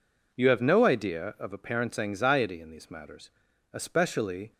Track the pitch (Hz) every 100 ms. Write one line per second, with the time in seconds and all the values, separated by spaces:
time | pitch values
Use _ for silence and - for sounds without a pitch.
0 | _ _ _ - 127 120 123 196 240 123
1 | 98 82 95 - 110 101 - 120 117 -
2 | 104 98 127 143 104 85 80 78 - 82
3 | 73 73 - _ _ _ _ 123 - 165
4 | 175 - 104 90 107